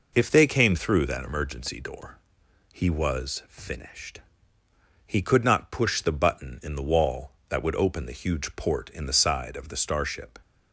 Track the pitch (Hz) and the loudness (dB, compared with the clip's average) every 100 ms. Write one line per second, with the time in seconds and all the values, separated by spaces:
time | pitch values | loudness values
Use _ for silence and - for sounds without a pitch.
0 | _ 120 - 156 151 131 117 85 - 95 | _ 2 6 6 6 6 4 4 4 2
1 | 65 64 64 76 67 62 62 - - - | 2 -4 -4 -4 -4 -6 -10 -10 -12 -12
2 | - - _ _ _ _ _ - 90 78 | -16 -20 _ _ _ _ _ -2 0 2
3 | 76 64 65 - - - - 60 - - | 0 -2 -6 -10 -12 -18 -10 -10 -12 -16
4 | - - _ _ _ _ _ _ _ _ | -16 -18 _ _ _ _ _ _ _ _
5 | _ 101 87 127 120 110 - - 110 - | _ -2 4 4 6 2 0 0 0 2
6 | - 73 87 - 65 60 76 71 69 82 | -2 2 2 2 -12 -10 -8 -6 2 2
7 | 73 64 67 _ _ 67 76 76 95 82 | 2 -2 -12 _ _ -4 -2 0 0 0
8 | 62 64 90 80 - - - 69 - 71 | -8 -6 -4 -2 -4 -4 -2 -2 -4 -10
9 | 69 67 80 67 62 69 71 78 - 76 | -2 0 0 -2 -6 -12 -10 -8 -2 -2
10 | 71 - - - _ _ _ | -2 -6 -14 -20 _ _ _